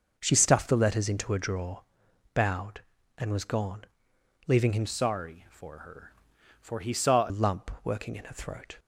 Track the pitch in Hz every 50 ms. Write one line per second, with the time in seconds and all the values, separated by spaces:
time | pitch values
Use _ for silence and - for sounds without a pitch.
0 | _ _ _ _ - - 135 - - - 139 - - - 131 117 113 107 101 113
1 | 104 104 101 98 - - 104 95 - - 98 92 90 87 95 - _ _ _ _
2 | _ _ _ _ _ _ _ 110 107 101 92 90 98 104 - - - _ _ _
3 | _ _ _ - 120 107 101 98 - - - 110 104 95 95 101 - _ _ _
4 | _ _ _ _ _ _ _ _ _ - 131 120 120 120 104 110 110 - - -
5 | 127 113 107 95 85 82 82 87 92 - - - 92 85 73 76 - 87 78 -
6 | - - _ _ _ _ _ _ _ _ _ _ _ - 117 110 95 120 117 -
7 | - 143 131 120 113 - 98 104 110 101 92 95 - - - - - 117 110 104
8 | - 120 113 104 - - - - - - - - - _ - - _